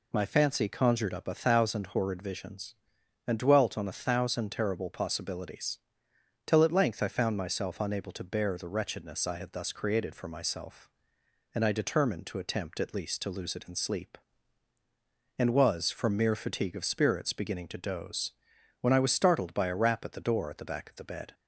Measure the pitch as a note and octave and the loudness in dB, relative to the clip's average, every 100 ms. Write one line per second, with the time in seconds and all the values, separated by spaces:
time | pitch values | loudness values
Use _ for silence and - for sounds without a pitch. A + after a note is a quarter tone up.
0 | _ G#2+ G2+ D#3 D3 - G#2 - B2+ A#2 | _ -2 2 4 4 2 -2 2 2 4
1 | G#2 F2+ - F2 B2 A#2 A2+ G#2+ F#2+ A2 | 0 -4 -6 -2 4 6 4 0 -2 -2
2 | G2 F#2 G2+ F#2 G2 F#2+ - _ _ _ | 0 -2 -6 -6 -10 -12 -14 _ _ _
3 | _ _ - A2 B2+ C#3+ A#2+ - G2+ - | _ _ -2 0 6 6 6 0 -4 -4
4 | - B2 B2 - G#2 - G#2+ F2+ F2+ - | 0 0 0 -2 -4 -2 -2 -2 -6 -4
5 | F#2+ - F#2 F2+ F2+ - - - _ _ | -4 -4 -6 -6 -8 -8 -10 -10 _ _
6 | _ _ _ _ - D#3 D#3+ F3 D3 - | _ _ _ _ 4 6 6 4 2 2
7 | G2+ - A2+ G#2 F2+ - F#2+ - G#2 G2+ | -2 2 2 0 -2 -2 -4 -2 -2 -2
8 | F#2+ - F#2 G#2+ G#2 F2 F2 G2+ G#2 - | -4 -10 -4 0 0 -2 -2 -4 -4 -6
9 | E2 D2+ F2+ F2 F#2 F2+ E2+ - G#2 A2 | -8 -4 -4 -4 -6 -6 -6 -4 0 0
10 | F2 - E2+ D#2+ E2+ E2+ E2 - - _ | 0 -8 -10 -6 -6 -6 -10 -14 -20 _
11 | _ _ _ _ _ - A2 G#2 G2+ D#3 | _ _ _ _ _ 0 2 2 0 2
12 | C3+ F2 F#2 G2+ F2 G#2+ E2 - F#2+ G#2 | 2 0 -6 -6 -4 -4 -4 -4 -4 -4
13 | E2 - G2+ F#2 F2 - - F2+ - G2 | -6 -6 -4 -4 -6 -8 -8 -8 -4 -4
14 | F2+ - _ _ _ _ _ _ _ _ | -6 -18 _ _ _ _ _ _ _ _
15 | _ _ _ - A#2+ B2+ B2+ E2+ - - | _ _ _ 0 2 6 4 4 -4 0
16 | A#2 G2+ A2+ G#2+ G2 - F#2+ F#2+ - - | 0 2 2 2 -4 -2 -4 -4 -6 2
17 | C#3+ F2 - - G2+ F2+ F2 - G2+ F2+ | 2 2 -4 -6 -4 -6 -6 -8 -6 -6
18 | F2+ - - _ _ _ _ _ B2 C3 | -6 -8 -10 _ _ _ _ _ 4 4
19 | C3 - F3+ D3+ F2 - F#2 F#2 A2+ A2+ | 4 4 4 4 0 0 0 2 2 2
20 | - - G2 A2+ D#2 D2 D#2+ D2+ - - | -6 -4 0 0 -2 -8 -8 -8 -8 -16
21 | - E2+ D#2+ _ | -10 -10 -10 _